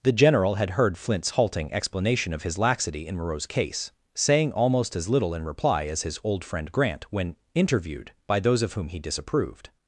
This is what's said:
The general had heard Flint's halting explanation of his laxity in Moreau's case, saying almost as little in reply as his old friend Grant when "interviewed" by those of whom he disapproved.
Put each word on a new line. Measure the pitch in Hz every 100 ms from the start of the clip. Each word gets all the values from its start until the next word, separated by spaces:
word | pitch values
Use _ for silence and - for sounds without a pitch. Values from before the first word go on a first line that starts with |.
The | 131
general | 117 147 131 95
had | 101 98
heard | 92 113 85
Flint's | - 98 -
halting | - 110 - 76
explanation | - - 95 101 123 -
of | 78
his | 90 82
laxity | 117 127 - 76 78
in |
Moreau's | 92 85 78
case, | - 135 87 - - _ _
saying | - - 147 156
almost | - 123 127 120
as | 87 85
little | 131 92
in | 82
reply | 80 73 147 80
as | 76 78
his | 82 -
old | 107 98
friend | - 85 76
Grant | - 135 73 -
when | 104 87 - _
"interviewed" | 165 185 117 85 71 - _
by | - 101
those | 104 123
of | 110
whom | - 78
he | 85
disapproved. | 76 - 73 151 76 - - _